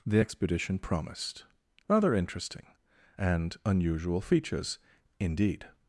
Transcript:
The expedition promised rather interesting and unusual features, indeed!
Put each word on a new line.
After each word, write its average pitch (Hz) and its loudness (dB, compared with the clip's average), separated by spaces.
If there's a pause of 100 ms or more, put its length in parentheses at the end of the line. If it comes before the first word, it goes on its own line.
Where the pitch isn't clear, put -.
The 107 4
expedition 92 0
promised - -6 (440)
rather 202 4
interesting - -4 (520)
and 87 0 (100)
unusual 87 2
features, - -2 (400)
indeed! 92 0 (200)